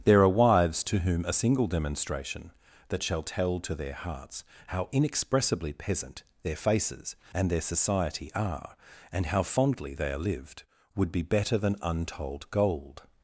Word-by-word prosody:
There 105 Hz, -2 st, +9 dB
are 95 Hz, -, +9 dB
wives 95 Hz, -6 st, +6 dB
to 105 Hz, -1 st, +1 dB
whom 85 Hz, -1 st, 0 dB
a 90 Hz, -, -1 dB
single 125 Hz, +2 st, +3 dB
demonstration 75 Hz, -4 st, -3 dB, 0.4 s
that -, -, -3 dB
shall -, -, -1 dB
tell 90 Hz, -1 st, -1 dB
to -, -, -5 dB
their 70 Hz, -2 st, -7 dB
hearts -, -, -9 dB, 0.2 s
how 90 Hz, 0 st, -3 dB
inexpressibly 130 Hz, -, +2 dB
peasant -, -, -5 dB, 0.2 s
their 80 Hz, -, -4 dB
faces 105 Hz, +4 st, 0 dB, 0.2 s
and 95 Hz, 0 st, +1 dB
their 85 Hz, -1 st, +1 dB
society 85 Hz, -1 st, 0 dB
are, -, -, -4 dB, 0.3 s
and 90 Hz, 0 st, -1 dB
how 95 Hz, +4 st, +1 dB
fondly 130 Hz, -, +1 dB
they 70 Hz, 0 st, -3 dB
are 70 Hz, -, -4 dB
lived, -, -, -5 dB, 0.3 s
would 95 Hz, -4 st, 0 dB
be 90 Hz, -, 0 dB
better 105 Hz, +6 st, +1 dB
than 100 Hz, -1 st, 0 dB
untold 80 Hz, -4 st, -5 dB
gold. 80 Hz, -10 st, -1 dB
90 Hz, 160 wpm, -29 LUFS, 80-105 Hz, 0.4 s, There